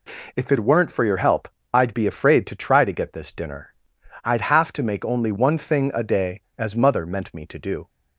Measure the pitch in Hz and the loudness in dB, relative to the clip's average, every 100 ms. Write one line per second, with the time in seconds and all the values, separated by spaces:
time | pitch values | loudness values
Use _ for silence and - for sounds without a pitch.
0 | - - - - 127 131 107 160 175 - | -18 -18 -8 -6 0 2 4 4 2 0
1 | 113 95 135 80 - _ _ 123 127 117 | 0 2 2 0 -2 _ _ 2 2 0
2 | 101 - 139 147 98 104 - 135 113 87 | -2 2 4 4 0 -12 2 2 2 -2
3 | 82 82 78 - 80 71 - _ _ _ | -6 -8 -12 -10 -10 -10 -14 _ _ _
4 | - - 117 120 - 151 165 - 117 101 | -20 -10 -2 -2 2 2 0 -4 -4 -4
5 | 113 123 113 98 131 160 - 147 135 - | -2 -2 -2 2 2 0 -2 0 0 -4
6 | 110 101 92 92 _ - 110 107 135 107 | 0 0 0 -6 _ -8 -4 2 2 2
7 | 85 95 92 80 76 78 95 82 - _ | -4 -8 -8 -12 -12 -10 -6 -6 -8 _
8 | _ | _